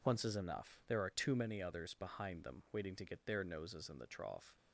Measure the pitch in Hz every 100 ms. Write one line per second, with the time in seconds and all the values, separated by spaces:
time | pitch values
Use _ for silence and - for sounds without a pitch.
0 | 135 117 117 104 87 76 - - - 113
1 | 92 - - 127 113 104 90 85 82 -
2 | 92 - 98 85 65 65 - 107 98 92
3 | 92 85 - 107 90 80 82 82 - 69
4 | 60 - 50 50 - - -